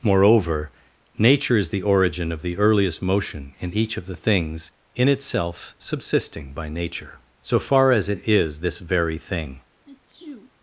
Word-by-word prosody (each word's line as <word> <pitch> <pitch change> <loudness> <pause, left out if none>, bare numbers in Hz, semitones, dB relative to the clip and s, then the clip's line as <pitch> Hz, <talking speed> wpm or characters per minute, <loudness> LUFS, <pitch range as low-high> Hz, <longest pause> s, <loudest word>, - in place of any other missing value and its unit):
Moreover, 95 - +4 0.5
Nature 125 +1 +5
is 100 - 0
the 100 - -3
origin 90 -4 +1
of 80 -1 -7
the 90 -1 -4
earliest 100 -5 +2
motion 90 -8 -2
in 90 +1 -6
each 110 +1 -1
of 90 - -7
the 95 -2 -8
things 80 -4 -1 0.2
in 125 +3 +3
itself 85 -11 -2
subsisting 70 -3 -3
by 80 0 -8
Nature, 85 +2 -7 0.2
so - - +1
far 135 -1 +4
as 110 -7 +2
it 100 -3 -3
is 80 -8 +2
this 90 +1 -3
very 85 -2 -1
thing. 80 -7 -7
90 Hz, 155 wpm, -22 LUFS, 80-105 Hz, 0.5 s, Nature